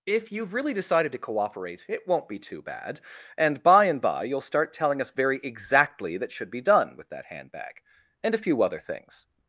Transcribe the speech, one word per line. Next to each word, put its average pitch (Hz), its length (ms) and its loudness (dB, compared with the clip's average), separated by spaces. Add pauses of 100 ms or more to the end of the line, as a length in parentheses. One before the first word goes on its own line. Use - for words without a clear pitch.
"If 214 260 -2
you've 202 220 -8
really 277 200 -2
decided 165 380 2
to 127 60 -8
cooperate, 104 720 -4
it 214 200 -8
won't 170 200 0
be 101 120 -8
too 82 220 -12
bad. 73 400 -10 (360)
And, 151 240 2
by 196 240 8
and 156 160 0
by, 80 220 2
you'll 135 180 -2
start 156 320 -2
telling 143 280 0
us 120 100 -4
very 135 320 0
exactly 113 760 2
that 113 140 -6
should 95 200 -10
be 123 100 -8
done 123 360 2
with 76 140 -18
that 67 160 -12
handbag. 69 560 -14 (420)
And 220 100 2
a 220 40 -2
few 156 240 2
other - 180 2
things." - 460 -12 (240)